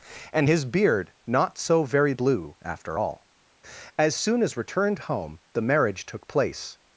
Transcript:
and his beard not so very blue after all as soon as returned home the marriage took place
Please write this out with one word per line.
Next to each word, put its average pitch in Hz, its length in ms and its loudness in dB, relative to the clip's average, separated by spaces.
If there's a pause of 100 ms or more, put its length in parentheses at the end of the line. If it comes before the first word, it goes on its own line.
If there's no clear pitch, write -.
(320)
and 143 160 4
his 156 180 4
beard 123 480 2 (140)
not 131 300 0
so 165 260 2
very 143 300 2
blue 123 520 0
after 85 380 -6
all 95 300 -4 (720)
as 156 180 2
soon 233 280 0
as 165 140 -2
returned 190 420 -2
home 82 400 -6 (140)
the 117 80 0
marriage 117 440 2
took - 220 -14
place - 520 -2 (180)